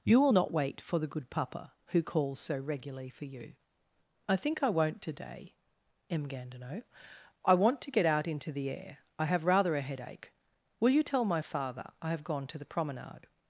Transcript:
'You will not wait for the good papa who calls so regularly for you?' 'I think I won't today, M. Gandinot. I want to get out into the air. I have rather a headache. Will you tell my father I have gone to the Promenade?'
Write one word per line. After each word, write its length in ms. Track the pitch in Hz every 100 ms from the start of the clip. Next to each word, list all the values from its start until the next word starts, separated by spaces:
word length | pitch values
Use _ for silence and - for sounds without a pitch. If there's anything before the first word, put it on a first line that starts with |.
'You 160 | 208 240
will 140 | 285
not 220 | 202 -
wait 280 | 165 139 -
for 180 | - 170
the 80 | 147
good 220 | 151 127
papa 440 | - 135 - - _ _
who 160 | 175
calls 360 | 165 160 139 135
so 180 | - 139
regularly 520 | 139 143 139 131 131
for 140 | -
you?' 300 | 139 135 - - _ _ _ _ _ _ -
'I 80 | 190
think 260 | 294 320
I 60 | 262
won't 340 | 160 156 -
today, 540 | - 139 - - - _ _ _ _ _ _
M. 160 | 165 143
Gandinot. 560 | 131 123 123 123 170 - - - - - _
I 100 | -
want 260 | 185 208 285
to 100 | -
get 140 | 226
out 220 | 165 151 156
into 260 | 151 -
the 160 | 143 135
air. 300 | - - 143 _ -
I 80 |
have 200 | 156 175
rather 300 | 165 185 180
a 60 | 147
headache. 520 | 135 131 120 - - _ _ _ _ _
Will 120 | 240
you 120 | 285
tell 220 | 302 262
my 160 | 220 165
father 500 | - 147 135 123 - _
I 80 | 160
have 120 | 165
gone 240 | 151 147 135
to 100 | 143
the 80 | 143
Promenade?' 600 | - 156 131 - - - _